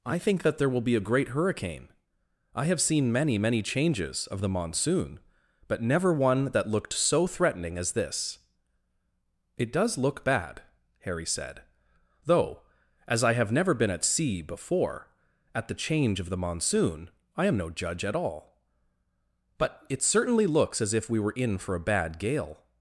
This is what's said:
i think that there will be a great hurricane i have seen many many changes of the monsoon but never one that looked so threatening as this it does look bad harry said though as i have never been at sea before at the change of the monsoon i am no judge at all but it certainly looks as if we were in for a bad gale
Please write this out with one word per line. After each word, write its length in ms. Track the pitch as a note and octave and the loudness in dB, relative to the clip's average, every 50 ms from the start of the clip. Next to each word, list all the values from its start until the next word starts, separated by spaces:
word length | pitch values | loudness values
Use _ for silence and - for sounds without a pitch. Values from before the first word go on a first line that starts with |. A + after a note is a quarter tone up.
| _ | _
i 120 | A#2+ D3 | -4 -4
think 260 | F3 - A3 G3+ E3+ - | 0 2 2 0 4 2
that 140 | D#3 D3 | 0 2
there 120 | - C#3+ C3+ | 2 0 2
will 120 | B2+ B2 | 2 0
be 140 | A2 B2 A#2+ | 2 2 2
a 140 | A2 F#2+ G2+ | 2 2 2
great 200 | A#2+ C3+ C#3 - | 0 0 0 0
hurricane 600 | B2 C#3+ E3+ F#3+ E3+ - - - D#2+ B1+ B1+ - _ _ _ _ _ _ _ _ _ _ _ _ _ | -2 -2 0 0 -2 -4 -6 -8 -8 -10 -16 -20 _ _ _ _ _ _ _ _ _ _ _ _ _
i 100 | A2+ B2+ | -2 0
have 160 | E3 F#3 D3 | 0 2 2
seen 300 | - - D#3+ D3+ C3+ A#2+ | 2 2 4 4 4 4
many 260 | A2+ B2+ D#3+ D#3 A#2 | 2 2 2 2 2
many 240 | G2 G#2 A2+ B2 A2+ | 2 2 2 2 0
changes 640 | G2 - - C3 D3+ E3+ D3 G2 E2 C2+ B1+ - - | 0 -2 0 2 2 2 2 0 -2 -4 -4 -8 -6
of 140 | - - G2 | -6 -4 -2
the 80 | G2+ G2 | -2 0
monsoon 720 | F#2+ F2+ E2+ E2 D#2+ - - D3 F#3 F3 F2+ C2+ - - _ _ _ _ _ _ _ _ - | 0 -2 -4 -2 -2 -2 0 0 0 0 -2 -4 -8 -16 _ _ _ _ _ _ _ _ -6
but 160 | _ A2 - A2+ | _ -4 -2 0
never 280 | A#2 C#3 F3+ F#3 F#3 | 2 2 4 4 2
one 340 | E3 D3 C3 C3 B2+ C3 C#3 | 2 4 4 4 4 4 2
that 220 | C3+ - A2 F#2+ | 2 2 0 0
looked 260 | G#2+ G#2+ G#2+ - - - | 2 0 -2 -2 -2 -2
so 340 | - - - D3 D#3 F3 | 0 2 2 4 2 2
threatening 500 | F3 - - F3+ D#3+ - F2+ E2+ E2+ F2 | 0 0 0 0 0 0 -2 -6 -6 -6
as 140 | F2 F2+ - | -4 -4 -2
this 480 | - A2+ F#2 - - - - - - - _ _ _ _ _ _ _ _ _ _ _ _ _ _ _ _ _ _ _ _ _ _ _ | -2 -2 -2 -2 -4 -6 -6 -6 -10 -12 _ _ _ _ _ _ _ _ _ _ _ _ _ _ _ _ _ _ _ _ _ _ _
it 160 | - B2+ A2 | -4 -4 -2
does 260 | A#2 D#3+ G#3 A#3+ A3 C#3+ | 0 0 0 0 0 0
look 260 | B2 C#3+ C#3+ - - | 0 0 -2 0 -2
bad 380 | C3 C3+ A2 E2+ C#2 A1 - - _ _ _ _ _ _ _ | 0 0 0 -2 -6 -14 -18 -20 _ _ _ _ _ _ _
harry 260 | - G2 F2 E2 E2 | -6 -6 -6 -4 -4
said 380 | - - - C#2+ C2 C#2+ - - _ _ _ _ _ _ _ _ _ _ _ _ | -6 -6 -6 -6 -10 -12 -16 -20 _ _ _ _ _ _ _ _ _ _ _ _
though 380 | D3 E3+ D#3+ G2+ C#2+ - - _ _ _ _ _ _ _ _ _ - | 2 2 4 2 0 -6 -14 _ _ _ _ _ _ _ _ _ -2
as 160 | A#2+ A2+ A#2+ | 0 2 2
i 80 | A#2 | 2
have 180 | A#2 B2 A#2 G2+ | 4 2 2 2
never 240 | A2+ D3 F#3 F#3+ D3+ | 2 2 2 2 2
been 160 | A2 A#2+ G2+ | 2 2 0
at 140 | F2+ E2 - | 0 0 -2
sea 360 | - - - E3 C3+ G2 F2 | 0 0 0 0 0 -2 -4
before 680 | D#2 D#2 F2 - - - F3 F3+ C3 D#2 C2+ - - _ _ _ _ _ _ _ _ _ | -6 -10 -12 -12 -4 -2 0 0 0 0 -2 -10 -14 _ _ _ _ _ _ _ _ _
at 140 | _ A#2 - | _ -8 -6
the 80 | - G2 | -6 -8
change 460 | - - - D#3+ D#3 C#3+ A2+ G2 F#2+ | -6 -2 0 2 2 2 2 2 0
of 100 | F2+ F2 | -2 -4
the 60 | F#2+ | -4
monsoon 760 | F#2 F2+ F2 E2+ E2+ - - - A3 F#3 G#2 D#2 D2+ E2+ - _ _ _ _ _ | -4 -4 -4 -4 -4 -2 0 2 2 2 2 0 -6 -14 -18 _ _ _ _ _
i 120 | - F3 | -2 0
am 100 | G#3 D3+ | 0 0
no 140 | G2+ E2+ E2 | 0 -2 -4
judge 340 | D#2+ - F#2 E2+ F2 E2+ F#2+ | -6 -6 -6 -6 -6 -4 -4
at 100 | G2 A2 | -4 -4
all 460 | E3 F3 A2 D#2 D2+ - _ _ _ _ _ _ _ _ _ _ _ _ _ _ _ _ _ _ _ _ _ _ | -2 -4 -4 -8 -8 -16 _ _ _ _ _ _ _ _ _ _ _ _ _ _ _ _ _ _ _ _ _ _
but 300 | _ D3 - - - - _ | _ -2 -2 -2 -10 -8 _
it 140 | C#3 - - | -4 -2 0
certainly 420 | - - G#3+ A#3+ B3+ A#3+ A3 G#3+ | 2 4 4 4 4 4 4 4
looks 340 | F3 D3+ D#3 A2 - - - | 4 4 4 4 2 0 -2
as 140 | A#2 G#2 | -2 0
if 160 | A2+ A2 - - | 0 -2 0 0
we 100 | A#2 A2 | 0 0
were 140 | G2+ G#2+ - | 0 0 -2
in 240 | - B2+ A#2 G2+ | -2 -2 -2 -2
for 180 | F#2 - - F#2 | -2 -2 -4 -4
a 120 | F2 E2 | -2 0
bad 320 | A2 G#2 G2 E2 D#2+ D#2+ E2 | 0 0 0 0 -2 -6 -4
gale 480 | G2 A2 D3 D3 E2+ D2 D#2 - _ _ _ _ | -4 -2 -2 -2 -4 -6 -12 -18 _ _ _ _